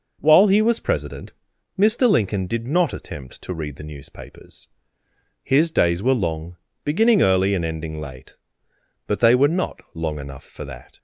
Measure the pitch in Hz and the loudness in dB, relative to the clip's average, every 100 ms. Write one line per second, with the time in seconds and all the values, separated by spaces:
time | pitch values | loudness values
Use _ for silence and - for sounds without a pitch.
0 | _ _ 151 160 202 202 214 226 - 78 | _ _ 4 6 6 4 2 0 0 -2
1 | 71 69 98 _ _ _ _ - 214 - | -2 -8 -10 _ _ _ _ 0 0 2
2 | 247 143 98 101 92 113 117 165 160 - | 2 2 2 -2 -2 -4 -2 0 0 -4
3 | - 78 65 - - 82 76 71 78 73 | -8 -10 -10 -14 -8 -6 -6 -6 -10 -10
4 | 69 - 65 - 87 - - _ _ _ | -12 -14 -14 -14 -18 -20 -20 _ _ _
5 | _ _ _ _ - 139 165 - 87 85 | _ _ _ _ 0 2 2 2 2 2
6 | 113 127 87 80 80 87 _ _ - 156 | 0 0 0 -2 -8 -14 _ _ -6 0
7 | 226 214 101 95 98 95 82 80 78 78 | 2 4 4 2 2 0 -2 -4 -6 -6
8 | 73 65 - _ _ _ _ _ _ _ | -8 -10 -18 _ _ _ _ _ _ _
9 | - 104 117 127 147 175 90 - _ 82 | -6 0 2 4 2 0 -4 -8 _ -4
10 | 80 76 69 69 - - 69 62 - - | -4 -4 -8 -10 -14 -12 -10 -10 -14 -20